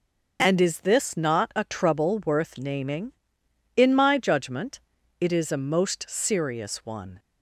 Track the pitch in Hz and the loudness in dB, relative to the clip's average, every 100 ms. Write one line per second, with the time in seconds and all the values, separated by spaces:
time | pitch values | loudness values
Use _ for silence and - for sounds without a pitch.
0 | _ _ _ _ 269 185 180 - 185 240 | _ _ _ _ 2 4 2 2 2 2
1 | - - 160 165 226 220 208 - 175 151 | 2 -2 0 2 0 -4 -6 0 0 2
2 | 156 214 165 147 160 - 139 139 135 147 | 0 -2 0 -2 -2 -8 -6 -4 -4 -6
3 | 233 _ _ _ _ _ _ - 254 262 | -8 _ _ _ _ _ _ 4 6 6
4 | 277 285 208 147 135 127 151 - _ _ | 4 2 2 0 0 -8 -8 -12 _ _
5 | _ _ 175 170 156 147 135 160 190 - | _ _ -2 0 -2 -4 0 0 0 -4
6 | - - - 202 147 117 101 - - 110 | -10 -8 -2 -2 -2 -6 -8 -10 -8 -10
7 | 95 92 _ _ | -10 -16 _ _